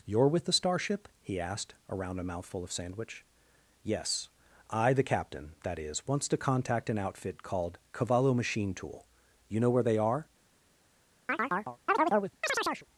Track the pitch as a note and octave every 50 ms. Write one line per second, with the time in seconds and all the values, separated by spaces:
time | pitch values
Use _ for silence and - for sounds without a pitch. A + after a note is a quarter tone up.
0 | - - G2+ A2+ C3+ C#3+ D#3 F3 - - - - - F#3 F3+ E3+ - - G3+ G3+
1 | _ - _ _ _ - G2+ F2+ E2+ F2 G2+ A2 - - - _ _ - G2+ F#2+
2 | F#2 F2+ F#2 F#2 F2+ F2+ F2 F2 F#2+ - - F#2+ F2 F2 - - F2 F2 F#2 G#2
3 | A2+ - - - - _ _ _ _ _ _ _ _ _ _ _ _ G#2 G#2+ E2+
4 | - - - - - - _ _ _ _ - - - - G#2+ A2 A2+ B2+ C#3 C3
5 | C3 - C3 F#2+ D#2+ - - C2+ C#2+ D2+ D#2+ _ - F#2+ F2 D#2+ D#2 D2+ D#2 -
6 | - - C#3 C#3+ - - - - - C#3 C3 B2+ B2+ - A#2+ A2+ - - A2+ G#2
7 | G2 F#2+ - - - G2 - - - - G2 F#2 E2+ F2 F2+ - _ _ - -
8 | B2 G#2+ B2+ A#2+ C3 C3+ B2+ B2 A2+ - - A2+ G#2 G2+ F#2 - - D2 A1+ -
9 | - _ _ _ _ _ _ _ _ _ G2 A2 A#2+ B2 A#2+ B2+ A#2 A#2+ A2 G#2+
10 | G#2+ A2 A#2+ D3 D#3+ _ _ _ _ _ _ _ _ _ _ _ _ _ _ _
11 | _ _ _ _ _ - F#4+ - A3 F#3 F3+ F#3+ G#3 B2+ A#2+ _ _ - G4 D#4+
12 | D#4 E4+ A#3 G#3 G3 - _ _ - D5+ C5+ A4+ G4 E4+ D4 - A#3 _ _